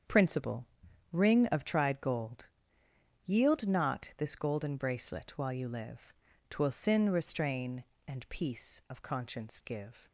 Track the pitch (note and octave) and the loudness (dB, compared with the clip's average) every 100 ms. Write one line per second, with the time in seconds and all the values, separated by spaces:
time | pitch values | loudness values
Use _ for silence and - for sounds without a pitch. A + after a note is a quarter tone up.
0 | - A3 F#3 D3+ A#2+ A2+ - _ - - | 6 6 6 2 -2 -6 -8 _ -20 -20
1 | _ E3 G3+ A#3 A#3+ D3 - E3 C#3+ C3+ | _ 2 6 6 4 2 0 2 2 0
2 | C#3 A#2+ A2+ A2+ - _ _ _ _ _ | -2 -2 -4 -10 -18 _ _ _ _ _
3 | _ _ - G#3 C4+ D4+ G3 F#3 C#3+ B2+ | _ _ -2 4 4 4 2 2 2 0
4 | - - D3+ - D3+ D3 D3 C#3 C3 B2 | -8 -4 -4 -2 -2 0 -2 -2 -2 -2
5 | - E2 - - C3 C3 B2+ A#2 A2 A#2 | -4 -6 -8 -6 -4 -4 -4 -6 -8 -12
6 | - _ _ _ _ - C#3+ - - G#3+ | -18 _ _ _ _ 0 0 2 2 4
7 | G#3 F3 D#3+ - D3+ C3 B2+ B2+ - _ | 4 2 0 0 -2 -2 -4 -8 -12 _
8 | - B2+ - - D#3 A#2 - - _ C3 | -12 -12 -10 -4 -4 -4 -8 -10 _ -16
9 | - C3 A#2+ B2+ G#2+ - - A2 G2+ - | -6 -4 -4 -8 -8 -8 -6 -8 -10 -18
10 | - | -20